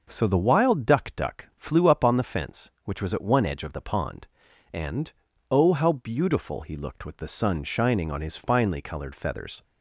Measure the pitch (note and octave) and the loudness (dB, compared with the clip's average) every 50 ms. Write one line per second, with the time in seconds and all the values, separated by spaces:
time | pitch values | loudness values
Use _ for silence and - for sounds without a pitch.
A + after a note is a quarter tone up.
0 | _ - - - A#2 G2+ G2 F2 F#2 A2+ C#3 F#3+ B3 C4 A3+ D3+ A2 - D3 B2+ | _ -12 -2 -2 0 2 2 2 4 4 4 4 4 4 2 0 4 4 2 2
1 | - - - - C#2+ - - - - _ _ _ - - D3+ E3 F3 E3+ D3+ - | 2 -8 -6 -6 -6 -6 -6 -10 -20 _ _ _ -8 0 2 4 6 6 4 6
2 | - A#2+ B2 B2 B2+ - - F2 C#2+ - - - - - _ _ _ - G2 - | 4 4 4 2 0 -2 -4 -6 -6 -6 -10 -16 -16 -18 _ _ _ -8 -6 -4
3 | G2+ F2 G#2 - - G2 B2 C#3 G#2+ D2+ C#2+ - - D2+ - D2 - - - G2+ | -2 -2 -2 -4 0 2 2 4 4 0 -2 -4 -8 -8 -10 -10 -6 -4 -2 -2
4 | D2+ - - - - _ _ _ _ _ _ _ _ _ - F2 D#2+ C#2+ D#2 B2+ | -2 -4 -8 -14 -18 _ _ _ _ _ _ _ _ _ -8 -6 -6 -4 -4 -4
5 | D#3 - _ _ _ _ _ _ _ _ C3 C#3 D#3+ F3 F3+ C#3 D#3 E3+ D#3+ B2+ | -6 -6 _ _ _ _ _ _ _ _ 4 6 6 6 4 4 2 0 0 0
6 | _ A2+ A2+ B2+ F3 F#3 D#3+ - - - D2 - D#2+ - D#2+ D2 C#2+ C#2 - _ | _ -6 -2 -2 0 0 0 -2 -2 -6 -10 -10 -8 -10 -8 -8 -8 -8 -10 _
7 | - D#2 - - D#2 D2+ - - A2+ G#2 F2 D2+ D2 - - - A#2 B2 B2 G2+ | -14 -14 -10 -10 -8 -6 -4 -2 0 0 0 -2 -4 -4 -2 0 0 2 2 0
8 | E2 D#2+ C#2+ C#2+ D2+ D#2 - - - - A#2+ B2 A#2 G2+ E2+ C#2+ - - E2+ D2 | -2 -4 -4 -4 -6 -6 -8 -8 -2 0 0 2 2 0 -2 -4 -6 -8 -8 -8
9 | C#2+ C2+ C#2 - - - - G#1+ G1+ G1+ - - _ _ _ _ | -8 -10 -10 -6 -6 -6 -6 -6 -10 -12 -14 -16 _ _ _ _